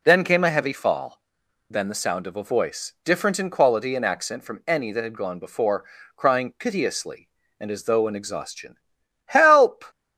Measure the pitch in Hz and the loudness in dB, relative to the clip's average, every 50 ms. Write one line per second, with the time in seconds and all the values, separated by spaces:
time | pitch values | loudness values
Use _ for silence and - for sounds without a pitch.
0 | _ 151 175 185 175 - 180 175 180 165 156 151 135 139 135 - - 107 82 - | _ 6 6 6 4 2 2 2 2 2 0 0 -2 -2 -8 -2 -2 -2 -2 -2
1 | 135 123 _ _ _ _ _ _ _ _ _ _ _ _ 110 104 98 98 104 - | -6 -12 _ _ _ _ _ _ _ _ _ _ _ _ -6 -6 -6 -6 -8 -6
2 | - 107 87 92 87 95 87 104 101 - 131 117 90 78 - - - - _ _ | -4 -4 -4 -4 -6 -10 -10 -12 -6 -2 0 0 0 -2 -6 -12 -14 -16 _ _
3 | _ 156 180 175 - 208 185 - 190 180 - - 147 127 113 107 113 131 131 135 | _ -2 -2 0 0 -2 -2 -2 -6 -6 2 4 4 4 4 2 -2 -4 -4 -2
4 | 117 98 90 - - - 110 127 - - 113 - _ - 170 151 127 107 101 117 | -2 -2 -4 -4 -8 -10 -10 -10 -10 -14 -14 -10 _ -4 -2 -2 -4 -4 -6 -6
5 | 113 113 110 104 101 92 90 90 92 - - - 117 104 101 92 _ - - - | -6 -6 -8 -8 -8 -8 -8 -10 -12 -12 -4 -2 0 0 0 -2 _ -14 -20 -20
6 | - _ _ _ - 139 127 127 127 120 _ _ - 240 196 190 131 95 - - | -20 _ _ _ 2 2 2 2 -2 -6 _ _ -8 -6 -4 -2 -4 -2 -4 -6
7 | - 80 64 _ _ _ _ _ _ _ _ _ - 104 104 101 - - 113 113 | -10 -12 -14 _ _ _ _ _ _ _ _ _ -10 -8 -8 -6 -2 0 0 0
8 | 110 110 104 101 104 104 101 78 73 - - - - - _ _ _ _ _ _ | 0 0 -4 -8 -10 -8 -10 -10 -10 -12 -16 -18 -18 -20 _ _ _ _ _ _
9 | _ _ _ _ _ - - 277 320 311 302 294 262 - - _ - - _ _ | _ _ _ _ _ 0 2 6 8 8 8 8 8 4 2 _ -20 -20 _ _
10 | _ _ _ | _ _ _